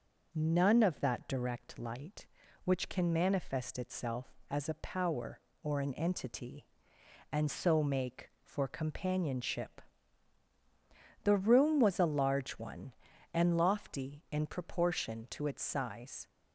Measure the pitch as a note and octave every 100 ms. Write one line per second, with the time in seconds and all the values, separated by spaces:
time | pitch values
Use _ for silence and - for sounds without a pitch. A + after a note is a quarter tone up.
0 | _ _ _ D#3 D#3 E3 F#3 A#3 G#3 -
1 | C#3 B2 - C3 B2 B2 - - A#2 C3
2 | D3+ - - _ - - - F#3 - -
3 | F3 E3 F#3 G3 - C3+ - - B2 -
4 | A#2+ A#2+ B2+ - - D3 D3 D#3 - F#3
5 | F3+ C3 - A#2+ _ _ D3+ C#3+ C#3 -
6 | E3+ F#3 B2+ - B2 C#3+ _ _ _ _
7 | - - - D3 D3+ - F3+ D#3+ C#3+ C#3
8 | B2+ - - _ _ - C3+ - D#3 -
9 | F#3 F#3 E3 B2+ - - - - - _
10 | _ _ _ _ _ _ _ _ _ -
11 | - - G3+ G3+ G3 B3 D4+ D4+ G#3+ -
12 | E3+ D3 C3+ C#3 C3+ - A2+ - C3 -
13 | - - - E3+ F3 E3+ F3 G#3 - -
14 | C3+ C#3+ _ D3+ D3+ - - - F3 F3
15 | - A2+ A2+ - D3 - - C#3+ B2 G#2
16 | B2 - - _ _